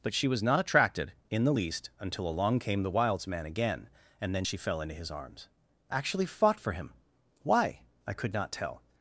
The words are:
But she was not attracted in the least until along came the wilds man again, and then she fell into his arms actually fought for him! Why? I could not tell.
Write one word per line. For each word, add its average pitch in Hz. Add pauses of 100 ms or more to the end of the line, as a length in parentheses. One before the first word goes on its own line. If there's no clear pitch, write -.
But 117
she -
was 127
not 131
attracted 110 (160)
in 110
the 143
least 95 (100)
until 92
along 101
came 101
the 95
wilds 104
man 82
again, 82 (320)
and 95
then 92
she 92
fell 85
into 78
his 80
arms 67 (420)
actually 160
fought 214
for 104
him! 82 (500)
Why? 214 (220)
I -
could 104
not 101
tell. 67 (200)